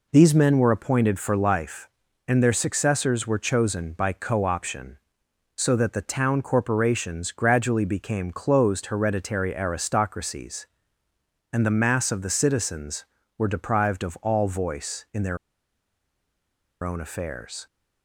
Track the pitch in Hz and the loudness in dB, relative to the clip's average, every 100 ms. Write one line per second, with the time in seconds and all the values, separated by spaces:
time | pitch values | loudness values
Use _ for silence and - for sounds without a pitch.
0 | _ 143 165 156 143 139 123 110 - 127 | _ 8 8 8 6 6 4 2 2 2
1 | 110 95 - 101 101 92 78 - - _ | 2 0 -2 0 2 0 -4 -14 -20 _
2 | _ _ - 127 123 107 113 - 143 143 | _ _ 0 4 4 2 -2 0 0 0
3 | 139 120 113 107 - 120 113 95 82 82 | 0 -2 -2 -2 0 0 0 -2 -6 -4
4 | 95 92 - 113 95 87 - 69 65 67 | -4 -4 -2 0 0 -2 -6 -12 -16 -20
5 | _ _ _ _ _ - - 120 113 104 | _ _ _ _ _ -6 0 2 0 -2
6 | - - 135 139 - 127 113 110 117 117 | -6 -4 0 -2 0 0 2 0 2 0
7 | 90 85 85 - 117 123 117 113 98 98 | -4 -8 -10 0 2 2 2 0 0 -2
8 | - 104 90 - - 139 110 95 - 104 | -4 -6 -6 -6 2 4 4 2 -4 -2
9 | 107 101 - 101 95 80 92 85 - 113 | -2 -2 -4 -4 -4 -2 -4 -4 -2 0
10 | 104 - - 73 60 - - _ _ _ | 0 -4 -10 -10 -12 -16 -16 _ _ _
11 | _ _ _ _ _ 117 107 107 117 127 | _ _ _ _ _ 0 2 2 2 0
12 | - 101 95 - 147 135 - 82 73 - | -2 -4 -4 0 2 0 -2 -8 -10 -12
13 | - _ _ - 107 98 - 107 104 95 | -14 _ _ -4 -2 -2 -2 0 2 0
14 | 92 - 110 110 101 92 87 73 - - | -6 -6 -2 0 0 -2 -4 -6 -10 -14
15 | - 107 95 90 _ _ _ _ _ _ | -10 -6 -4 -4 _ _ _ _ _ _
16 | _ _ _ _ _ _ _ _ 87 87 | _ _ _ _ _ _ _ _ -8 -6
17 | 78 - 82 62 57 - - _ _ _ | -8 -8 -8 -10 -14 -16 -18 _ _ _